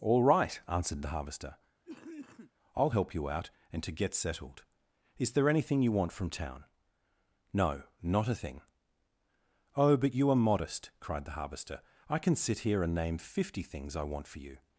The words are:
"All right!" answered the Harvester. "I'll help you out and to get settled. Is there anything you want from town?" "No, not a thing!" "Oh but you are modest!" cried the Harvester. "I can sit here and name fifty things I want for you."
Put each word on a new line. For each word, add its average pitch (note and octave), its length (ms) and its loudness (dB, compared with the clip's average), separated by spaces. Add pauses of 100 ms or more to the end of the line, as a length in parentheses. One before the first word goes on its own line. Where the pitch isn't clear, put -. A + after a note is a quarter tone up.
"All A#2 220 4
right!" D3 440 4
answered E2 360 -2
the C#2 60 -4
Harvester. D2 480 -8 (1160)
"I'll C3 220 2
help F#2+ 180 2
you D2 160 -4
out D2+ 220 -4 (220)
and D#2+ 100 -4
to - 80 -6
get F2+ 240 -2
settled. D2+ 500 -6 (540)
Is B2 140 -2
there - 180 4
anything D3 320 2
you A#2+ 80 4
want G2 220 2
from F2 180 -4
town?" C2+ 360 -8 (880)
"No, D#2 300 2 (180)
not G2+ 280 0
a A#2+ 80 0
thing!" C#2+ 280 -8 (1160)
"Oh C#3+ 180 8
but B2+ 180 2
you C#3 160 4
are B2 200 6
modest!" - 500 -2
cried D2+ 240 -6
the D2+ 160 -8
Harvester. D2 420 -8 (280)
"I D#3 100 -2
can E3 160 2
sit - 240 -2
here G#2 240 2
and E2+ 100 0
name E2 260 -2
fifty - 440 -6
things D2 320 -10
I D2+ 80 -4
want D2 240 -6
for - 120 -14
you." C#2 200 -14 (200)